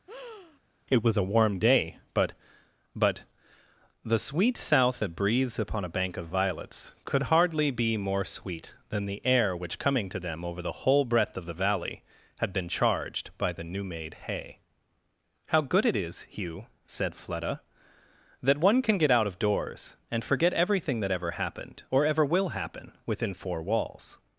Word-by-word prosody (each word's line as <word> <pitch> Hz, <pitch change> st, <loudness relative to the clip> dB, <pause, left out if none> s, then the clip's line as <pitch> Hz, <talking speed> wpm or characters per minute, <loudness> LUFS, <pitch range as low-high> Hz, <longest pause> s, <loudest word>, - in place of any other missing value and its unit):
It 125 Hz, -5 st, +4 dB
was 115 Hz, -2 st, +3 dB
a 100 Hz, -, +4 dB
warm 105 Hz, 0 st, +3 dB
day, -, -, +4 dB, 0.2 s
but -, -, +2 dB, 0.6 s
but -, -, +1 dB, 0.8 s
"the 115 Hz, 0 st, +2 dB
sweet 195 Hz, -, +2 dB
south 130 Hz, -5 st, +3 dB
that 85 Hz, -6 st, -3 dB
breathes 115 Hz, +4 st, +1 dB
upon 110 Hz, -1 st, -2 dB
a 90 Hz, -2 st, -7 dB
bank 95 Hz, -1 st, -1 dB
of 85 Hz, -, -6 dB
violets," 95 Hz, 0 st, -3 dB
could 140 Hz, +2 st, 0 dB
hardly 160 Hz, -3 st, +4 dB
be 115 Hz, -3 st, 0 dB
more 100 Hz, -1 st, -1 dB
sweet 90 Hz, -3 st, -5 dB
than 100 Hz, -1 st, -2 dB
the 100 Hz, +3 st, -6 dB
air 120 Hz, -8 st, +4 dB
which 85 Hz, -1 st, -6 dB
coming 130 Hz, -9 st, +1 dB
to 90 Hz, -, -4 dB
them 85 Hz, -1 st, -6 dB
over 85 Hz, +1 st, -5 dB
the 90 Hz, -, -7 dB
whole 140 Hz, +2 st, +6 dB
breadth 115 Hz, -6 st, +1 dB
of 85 Hz, -, -10 dB
the 85 Hz, -, -6 dB
valley 95 Hz, +1 st, -1 dB, 0.3 s
had 95 Hz, -, -2 dB
been 90 Hz, -3 st, -2 dB
charged -, -, 0 dB
by -, -, +1 dB
the -, -, -8 dB
new 95 Hz, +4 st, -5 dB
made 80 Hz, -4 st, -7 dB
hay. -, -, -7 dB, 0.9 s
"How 155 Hz, -1 st, +4 dB
good 180 Hz, +9 st, +3 dB
it -, -, +3 dB
is, 90 Hz, -3 st, -2 dB
Hugh," 85 Hz, -6 st, -8 dB, 0.2 s
said -, -, -3 dB
Fleda, -, -, -5 dB, 0.8 s
"that 140 Hz, +3 st, +4 dB
one 210 Hz, +10 st, +5 dB
can 215 Hz, -5 st, +3 dB
get 155 Hz, -3 st, +4 dB
out 120 Hz, -3 st, +5 dB
of 100 Hz, -2 st, -5 dB
doors 105 Hz, -2 st, -2 dB
and 115 Hz, -1 st, -1 dB
forget 165 Hz, +8 st, +3 dB
everything 175 Hz, -, +1 dB
that 100 Hz, -2 st, -1 dB
ever 90 Hz, -2 st, -1 dB
happened -, -, -6 dB
or 135 Hz, +3 st, +4 dB
ever 155 Hz, -1 st, +3 dB
will 180 Hz, +5 st, +2 dB
happen 85 Hz, -, -7 dB
within 100 Hz, -, -2 dB
four 90 Hz, -3 st, -5 dB
walls!" 110 Hz, +6 st, -3 dB
105 Hz, 175 wpm, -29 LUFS, 90-140 Hz, 0.9 s, whole